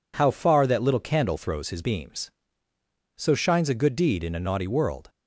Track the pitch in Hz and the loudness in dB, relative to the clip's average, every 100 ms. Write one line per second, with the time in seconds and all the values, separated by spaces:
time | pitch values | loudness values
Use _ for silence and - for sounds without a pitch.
0 | _ - 143 - 170 151 135 117 127 127 | _ 0 0 2 4 4 4 2 2 0
1 | - 156 110 76 - 76 73 87 120 95 | 0 0 0 -2 -4 -6 -6 -6 -4 -6
2 | 71 - - _ _ _ _ _ _ _ | -6 -14 -14 _ _ _ _ _ _ _
3 | _ _ - 139 - 170 151 117 143 123 | _ _ 0 2 2 2 0 0 0 2
4 | 175 90 85 85 92 95 92 131 123 67 | 0 0 -2 -4 -2 -2 -2 -2 -2 -6
5 | - _ | -14 _